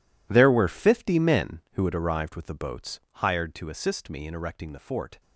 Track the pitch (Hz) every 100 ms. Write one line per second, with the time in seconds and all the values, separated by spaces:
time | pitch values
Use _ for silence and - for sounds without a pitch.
0 | _ _ _ 107 135 120 92 - 202 240
1 | - 170 165 131 60 87 _ - 92 85
2 | 85 80 78 - 80 78 71 62 - -
3 | _ - 101 87 82 - 80 76 190 196
4 | - 69 76 82 82 - 80 71 - 123
5 | 64 - _